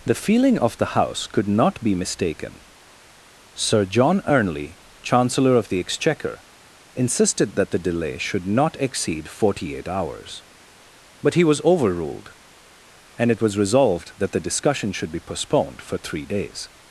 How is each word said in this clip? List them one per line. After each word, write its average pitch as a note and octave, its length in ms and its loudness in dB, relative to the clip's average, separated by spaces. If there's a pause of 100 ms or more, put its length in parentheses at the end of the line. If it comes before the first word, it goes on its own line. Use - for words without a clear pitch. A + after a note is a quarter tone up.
The A#2 120 2
feeling A#3+ 420 2
of - 220 0
the - 180 0
House C2+ 300 -2
could G2+ 200 0
not A#2 360 2
be G#2+ 100 2
mistaken. F2 680 -4 (920)
Sir G#2+ 320 2
John B2+ 420 2
Ernley, E2 520 0 (240)
Chancellor B2+ 500 2
of A#2 160 2
the F#2 100 0
Exchequer, - 640 -4 (540)
insisted B2+ 600 0
that G2 140 0
the G#2 80 -2
delay E2 400 -4
should F#2 300 -4
not C3 320 0
exceed E2+ 480 -4
forty F#2+ 480 -2
eight C#2 120 -10
hours; D#2+ 540 -8 (800)
but C#3+ 140 0
he F3 80 4
was D3+ 180 4
overruled; F2 720 0 (840)
and A#2 140 2
it A2+ 140 2
was G#2 160 2
resolved G2+ 580 2
that G2 140 -2
the G2 80 0
discussion G#2+ 520 0
should F2 200 -6
be E2 80 -8
postponed E2+ 640 -2
for - 160 -6
three D2+ 260 -8
days. F#2 440 -6 (200)